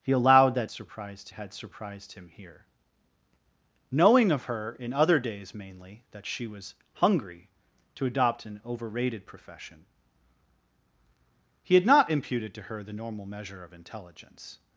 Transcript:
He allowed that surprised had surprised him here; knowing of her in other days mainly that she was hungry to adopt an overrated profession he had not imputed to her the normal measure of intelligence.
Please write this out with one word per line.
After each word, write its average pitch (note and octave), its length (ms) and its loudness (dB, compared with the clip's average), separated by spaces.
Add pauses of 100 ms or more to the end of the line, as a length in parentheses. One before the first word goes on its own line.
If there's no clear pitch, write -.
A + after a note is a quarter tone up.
He - 100 -2
allowed C3 440 8
that A2+ 160 -2
surprised G2+ 580 -14
had G2+ 260 -12
surprised G2+ 580 -14
him F2+ 160 -18
here; E2+ 380 -20 (1200)
knowing G3+ 400 6
of C#3 140 0
her A2+ 340 -6
in A#2+ 140 -8
other D#3 280 4
days G2+ 340 -8
mainly F#2+ 580 -14
that G2+ 140 -14
she - 200 -8
was G#2 280 -14 (200)
hungry G#2 540 0 (480)
to C3+ 100 -2
adopt B2 400 0
an G#2 200 -12
overrated A#2 600 -6
profession E2+ 600 -20 (1800)
he F3+ 60 6
had F3+ 100 8
not C4+ 260 6
imputed B2 440 -2
to G#2 80 -12
her G#2+ 200 -10
the G#2 120 -12
normal G#2+ 320 -10
measure G2+ 360 -12
of E2+ 120 -18
intelligence. - 840 -18 (180)